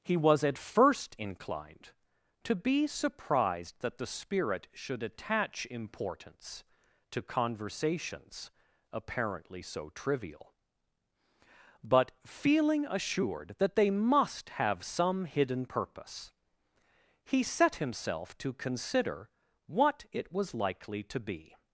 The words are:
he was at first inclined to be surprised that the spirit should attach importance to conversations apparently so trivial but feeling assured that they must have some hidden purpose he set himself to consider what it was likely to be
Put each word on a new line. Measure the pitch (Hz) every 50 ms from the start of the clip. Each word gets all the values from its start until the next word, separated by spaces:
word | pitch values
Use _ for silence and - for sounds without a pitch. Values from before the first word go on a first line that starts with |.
he | _ - 180
was | 170 151 156 151 143 147
at | 143 135
first | - - - - 208 254 285 262 - - - -
inclined | - 107 101 92 - - - 87 76 76 76 78 - - - _ _ _ _ _ _ _ _ _ _ _
to | - 226
be | 180 - 254 269 285 302
surprised | 285 - - - 285 - - - - 151 131 110 95 87 87 87 - - _
that | - 120 - -
the | 123
spirit | - - - - _ 202 190 165 110 95 87 - _
should | _ - - - 131 110
attach | 113 104 - - - - 220 220 196 - - - -
importance | - 123 117 110 104 - - 113 95 82 - - - - _ - - - - - _ _ _ _ _ _ _ _ _
to | - 123
conversations | 107 - - 131 117 117 117 101 107 101 - - - 156 175 160 - - 87 69 67 - - - - - _ _ _ _ _ _ _ _
apparently | - 85 - - - 127 117 107 95 80 - - 92 90
so | 87 - - 87 78 78
trivial | _ - - 135 143 127 110 82 73 - - - _ _ _ _ _ _ _ _ _ _ _ _ _ _ _ _ _ _ _ - - - - - _ _
but | - 113 131 127 127 - _ _ _
feeling | - - - - 285 294 320 302 302 311 302 294
assured | - - 196 - - - 196 147 104 85 73 78 85 104 _
that | 190 190 -
they | 220 208 202
must | 196 202 214 240 277 285 240 - - - - -
have | - - 127 107 101 87 -
some | - - - 175 180 190 190 190
hidden | 147 - 143 143 123 127 127
purpose | 127 - - 117 95 - _ - - - - - - - _ _ _ _ _ _ _ _ _ _ _ _ _ _ _ _ _ _ _
he | - - 262
set | 247 - - - 339 330 -
himself | - 160 127 107 - - - 87 80 90 - - _
to | - 139 120
consider | - - 131 127 120 - - - 262 240 - 76 78 104 _ _ _ _ _ _ _ _
what | - 143 202 285 - - - - _
it | - 120 113 - 165
was | 190 202 - -
likely | 110 101 95 92 _ - - 104 104 104
to | _ - -
be | 98 107 95 80 80 - - _ _ _